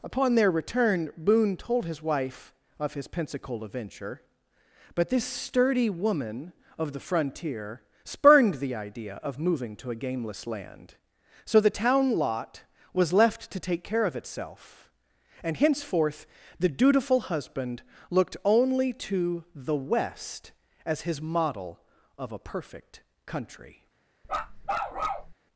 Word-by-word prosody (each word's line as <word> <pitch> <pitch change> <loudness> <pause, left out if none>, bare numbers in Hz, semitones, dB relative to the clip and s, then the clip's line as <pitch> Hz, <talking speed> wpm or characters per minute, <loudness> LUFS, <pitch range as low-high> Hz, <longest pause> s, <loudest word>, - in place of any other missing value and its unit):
Upon 260 -2 +1
their 215 -4 +6
return 180 -1 +1
Boone 205 +3 +3
told 240 +2 -1
his 165 -2 -6
wife 140 -5 -3 0.3
of 150 0 -4
his 140 - -6
Pensacola 135 -9 -6
venture, 110 -1 -9 0.7
but 170 0 +1
this 255 -2 +2
sturdy 250 -1 +2
woman 170 - -3 0.2
of 160 -3 -3
the 140 - -7
frontier 135 - -3 0.2
spurned 285 - +8
the 135 -1 -4
idea 105 -2 -8
of 140 -1 -6
moving 150 -10 -1
to 125 +3 -8
a - - -4
gameless 120 -3 -6
land. 110 -5 -10 0.5
So 220 - +7
the 210 0 +5
town 250 +4 +3
lot 115 0 -3 0.3
was 180 -2 +2
left 225 +2 +4
to 190 - -5
take 175 -1 -3
care 225 +3 +1
of 180 - -2
itself, - - -10 0.5
and 165 -1 -3
henceforth 265 - +1 0.3
the 180 +1 +2
dutiful 260 - +4
husband 135 - -5 0.3
looked 185 0 +2
only 260 +5 +4
to 175 -7 -2
the 145 +1 -2
West 135 -1 -3 0.3
as 155 -2 -2
his 165 -4 -4
model 155 - -2 0.4
of - - -8
a - - -8
perfect - - -11 0.2
country. - - -10
170 Hz, 130 wpm, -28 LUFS, 135-225 Hz, 0.7 s, spurned